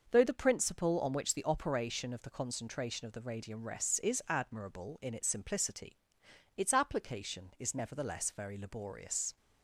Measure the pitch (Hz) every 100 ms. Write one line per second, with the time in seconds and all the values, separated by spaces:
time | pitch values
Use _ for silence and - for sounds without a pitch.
0 | - 240 254 262 269 226 - - 170 170
1 | 135 139 - - 135 156 165 131 117 -
2 | 127 123 - - 123 - 117 - 123 -
3 | 117 110 123 113 113 110 113 110 - -
4 | 208 254 - 156 - 110 98 90 90 156
5 | 131 113 - 107 - 202 - - - -
6 | _ _ - - _ - 196 262 285 220
7 | - 110 98 - 92 - 123 - 113 135
8 | 127 80 - - 101 101 101 117 101 -
9 | - - - - _ _